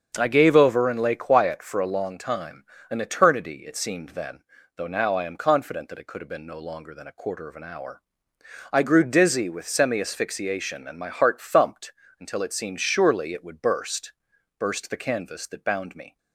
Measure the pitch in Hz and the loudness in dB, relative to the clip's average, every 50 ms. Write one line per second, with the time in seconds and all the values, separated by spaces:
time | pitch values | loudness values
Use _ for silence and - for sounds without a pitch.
0 | _ _ - - 120 123 120 143 156 160 147 156 143 131 110 120 123 127 120 113 | _ _ -4 -2 -2 4 6 6 6 8 8 8 8 8 6 2 0 2 0 0
1 | 113 117 120 - - - 135 123 107 87 80 - - - - 104 92 95 98 98 | 0 0 0 -2 2 4 4 4 4 2 -2 -6 -12 -6 -2 -2 -2 0 -2 -2
2 | 98 95 92 87 - 131 123 98 85 76 - 67 _ _ - - - _ 120 113 | -4 -4 -8 -10 -6 -6 -6 -6 -6 -12 -16 -20 _ _ -20 -20 -12 _ -6 -6
3 | 107 - - - 190 170 147 117 85 85 76 67 78 - - - - 113 95 87 | -6 -6 2 4 4 4 4 2 -6 -10 -12 -12 -14 -14 -10 -8 -6 -6 -6 -8
4 | 80 - - 90 78 67 65 - _ _ _ _ _ _ _ - 87 87 90 101 | -10 -10 -10 -10 -10 -10 -12 -16 _ _ _ _ _ _ _ -10 -8 -4 -2 0
5 | 113 107 95 92 87 85 85 - - 156 151 143 131 - - 82 73 - - - | 0 2 0 0 -2 -4 -8 -4 2 2 2 2 0 -4 -10 -10 -10 -10 -16 -16
6 | - - - - 85 73 87 78 78 82 80 80 80 82 80 80 76 78 76 73 | -16 -14 -14 -14 -12 -10 -12 -12 -12 -12 -12 -10 -10 -10 -10 -10 -12 -16 -18 -16
7 | 73 - _ - - 107 92 85 80 76 71 78 80 85 85 76 67 64 67 _ | -18 -18 _ -8 -8 -8 -8 -6 -10 -14 -14 -14 -14 -12 -12 -12 -12 -12 -14 _
8 | _ _ _ _ _ _ _ _ _ - - - - - - 139 143 131 151 165 | _ _ _ _ _ _ _ _ _ -20 -20 -18 -10 0 0 0 4 6 6 6
9 | 160 127 123 165 185 170 127 131 107 90 82 85 - - - - 143 131 120 104 | 6 6 6 6 6 6 4 -2 -2 -4 -6 -8 -10 -4 2 2 2 2 2 -2
10 | 95 - - - 110 - - - 101 95 95 95 - - 82 69 65 65 78 85 | -2 -4 -4 -6 -6 -6 -4 -6 -4 -4 -4 -4 -6 -8 -10 -10 -12 -14 -12 -10
11 | 90 87 - - - 123 - - - - - 165 120 - - _ - - _ _ | -10 -10 2 4 4 4 4 0 -10 4 4 4 4 4 -2 _ -20 -20 _ _
12 | _ _ _ _ 90 - - 101 98 92 - - 117 98 95 90 - - - 196 | _ _ _ _ -14 -8 -4 -4 -4 -4 -4 -6 -6 -8 -6 -4 -4 -2 2 4
13 | 190 170 123 92 78 80 87 - - 85 80 80 - 120 104 - - - - - | 4 4 4 2 -2 -6 -6 -8 -10 -14 -16 _ 0 0 0 0 -4 -8 -10 -10
14 | - - _ _ _ _ _ _ _ _ _ _ 107 101 101 - - - - - | -10 -14 _ _ _ _ _ _ _ _ _ _ -4 -4 -4 -4 -8 -10 -10 -6
15 | - 139 123 104 90 - 78 - - - - - _ 107 101 95 95 90 - 78 | -4 -4 -4 -4 -4 -10 -12 -14 -12 -14 -14 -6 _ -2 -2 -2 -4 -10 -14 -16
16 | 64 - _ _ _ _ | -20 -20 _ _ _ _